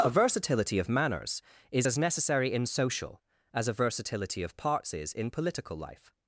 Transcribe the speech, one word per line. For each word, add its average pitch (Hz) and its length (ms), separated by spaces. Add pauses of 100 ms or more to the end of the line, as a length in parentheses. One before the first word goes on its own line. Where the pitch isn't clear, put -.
A 131 60
versatility 135 680
of 87 100
manners 117 540 (260)
is 127 180
as 127 140
necessary 147 540
in 120 140
social, - 540 (320)
as 117 140
a 117 60
versatility 104 720
of 85 120
parts - 380
is 76 180
in 113 180
political 160 480
life. - 360 (140)